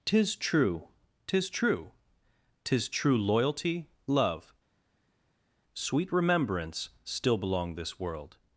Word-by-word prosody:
'Tis 215 0 +4
true, 130 - +1 0.4
'tis 190 0 +1
true, 185 - 0 0.7
'tis 125 -6 +1
true 135 -4 +3
loyalty, 145 - +1 0.2
love, 135 0 +1 1.2
sweet 160 +8 -1
remembrance 140 - +1
still 120 -3 +1
belong 90 -4 -2
this 85 -1 -7
world! 80 -6 -8
130 Hz, 100 wpm, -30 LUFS, -, 1.2 s, Tis